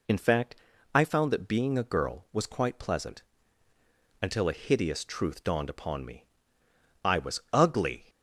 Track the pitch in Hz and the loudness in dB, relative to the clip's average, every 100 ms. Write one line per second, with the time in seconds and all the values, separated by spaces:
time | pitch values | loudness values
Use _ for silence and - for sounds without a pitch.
0 | - 101 - 120 123 - _ _ _ 143 | 0 2 4 4 2 -10 _ _ _ 2
1 | 156 156 151 117 - 107 135 131 117 85 | 2 2 2 0 0 0 2 0 0 0
2 | 67 73 _ 107 - - 123 - - 80 | 0 -4 _ -6 -4 -2 -4 -2 -4 -4
3 | - - _ _ _ _ _ _ _ _ | -4 -14 _ _ _ _ _ _ _ _
4 | _ _ 95 110 87 - - 131 85 71 | _ _ -4 0 0 -2 0 2 2 -4
5 | - - 87 - - 80 71 - 82 71 | -8 -4 -4 -4 -4 -2 -4 -8 -6 -6
6 | 64 - _ _ _ _ _ _ _ _ | -8 -16 _ _ _ _ _ _ _ _
7 | 95 90 67 - _ 123 165 117 76 60 | 0 0 -2 -10 _ 4 4 2 -2 -4
8 | - _ | -16 _